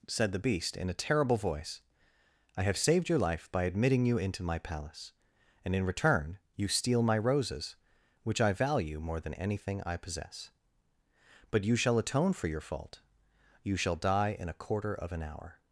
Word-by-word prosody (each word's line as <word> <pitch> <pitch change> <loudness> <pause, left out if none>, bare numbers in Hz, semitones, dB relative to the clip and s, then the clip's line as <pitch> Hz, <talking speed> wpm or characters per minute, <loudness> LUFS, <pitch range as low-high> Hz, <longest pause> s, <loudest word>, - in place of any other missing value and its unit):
said 110 -4 +1
the 100 - -3
beast, 95 -4 -1
in 90 - -4
a 90 - -4
terrible 150 -5 +4
voice, 80 -8 -4 0.7
"I 95 - -2
have 100 -1 +1
saved 165 - +4
your 165 - +5
life 85 - -1
by 95 -1 0
admitting 125 +8 +3
you 120 -1 +3
into 95 -2 -3
my 85 -2 -2
palace, 75 -2 -10 0.5
and 95 - -2
in 95 0 +1
return 90 -1 +2 0.2
you 100 0 -2
steal 120 +3 +3
my 110 -1 +4
roses, 130 +2 0 0.5
which 110 +1 -1
I 105 -3 +5
value 95 - 0
more 80 0 -5
than 80 -1 -8
anything 100 +1 -4
I 85 -1 -4
possess. 85 0 -9 1.0
But 110 -3 +2
you 120 +3 +4
shall 120 0 +4
atone 140 - +2
for 90 - -4
your 80 -1 -4
fault: - - -10 0.6
you 100 -1 -1
shall 90 -1 +1
die 100 +4 +1
in 90 - -8
a 80 - -10
quarter 105 -1 -3
of 85 -2 -8
an 80 -2 -6
hour." 75 -1 -13
100 Hz, 185 wpm, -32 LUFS, 85-115 Hz, 1.0 s, your